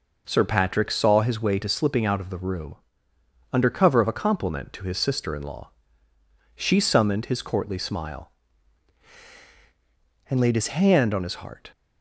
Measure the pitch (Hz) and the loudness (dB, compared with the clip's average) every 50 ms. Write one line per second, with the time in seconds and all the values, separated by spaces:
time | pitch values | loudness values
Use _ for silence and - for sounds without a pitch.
0 | _ _ _ _ _ - - 123 104 - 110 101 92 95 - 107 107 - - - | _ _ _ _ _ -2 2 2 2 2 2 0 0 2 0 -2 -2 -2 -2 0
1 | - 107 104 107 110 120 113 107 113 104 98 98 101 101 - - 160 143 - 123 | 2 4 4 4 4 0 -2 -2 -2 -2 -2 -2 -2 -4 -4 -2 -2 0 0 0
2 | 110 104 101 95 92 92 98 87 90 95 92 85 78 73 - _ _ _ _ _ | 0 0 0 -2 -4 -8 -8 -6 -4 -4 -4 -4 -6 -10 -12 _ _ _ _ _
3 | _ _ _ _ _ _ _ _ _ _ - 123 123 127 - - 196 170 135 120 | _ _ _ _ _ _ _ _ _ _ 0 2 2 2 4 4 4 6 6 6
4 | 104 110 - - - 208 220 - - 90 78 71 - - - - 90 92 92 - | 2 2 -2 -2 0 0 0 0 -2 -2 -2 -4 -6 -8 -12 -8 -6 -4 -4 -2
5 | - - 120 - - 80 76 73 71 71 69 - - - _ _ _ _ _ _ | -2 -2 -4 -4 -6 -6 -6 -6 -6 -10 -10 -12 -16 -18 _ _ _ _ _ _
6 | _ _ _ _ _ _ _ _ _ _ _ - - - - 104 - - - 123 | _ _ _ _ _ _ _ _ _ _ _ -8 -2 2 2 2 2 4 4 4
7 | 110 104 101 104 - - 127 - - - - 104 95 101 95 90 - - 107 87 | 4 4 0 -2 -2 -4 -6 -6 -4 -4 -2 -2 -2 -4 -6 -8 -6 -6 -6 -6
8 | 78 78 71 65 - _ _ _ _ _ _ _ _ _ _ _ _ _ _ _ | -6 -8 -10 -12 -14 _ _ _ _ _ _ _ _ _ _ _ _ _ _ _
9 | _ - - - - - - - - - - - _ _ _ _ _ _ _ _ | _ -20 -20 -20 -20 -20 -20 -20 -20 -20 -20 -20 _ _ _ _ _ _ _ _
10 | _ _ _ _ _ _ 139 127 123 120 113 113 - - - 156 196 196 190 151 | _ _ _ _ _ _ 0 2 2 2 2 0 -2 -2 0 2 4 6 6 6
11 | 123 107 104 95 90 87 - - 104 - - - _ - _ _ _ _ _ _ | 4 2 0 -2 -4 -4 -8 -10 -14 -16 -16 -16 _ -20 _ _ _ _ _ _